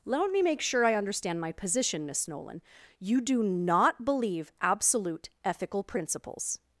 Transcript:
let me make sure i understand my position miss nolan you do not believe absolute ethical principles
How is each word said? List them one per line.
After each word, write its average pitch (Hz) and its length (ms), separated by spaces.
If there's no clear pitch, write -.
let 320 260
me 392 100
make 339 200
sure 247 220
i 226 120
understand 196 440
my 165 120
position 175 540
miss 143 220
nolan 160 340
you 226 220
do 240 220
not 185 600
believe 226 480
absolute 180 680
ethical 190 400
principles - 760